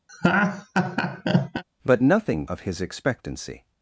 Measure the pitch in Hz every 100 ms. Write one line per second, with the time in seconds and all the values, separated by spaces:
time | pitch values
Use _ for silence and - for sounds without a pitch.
0 | _ - 175 190 202 - - 190 - -
1 | 170 - 175 - - - - _ - 123
2 | 131 208 - 80 73 87 101 87 90 -
3 | 139 120 - 64 - - _ _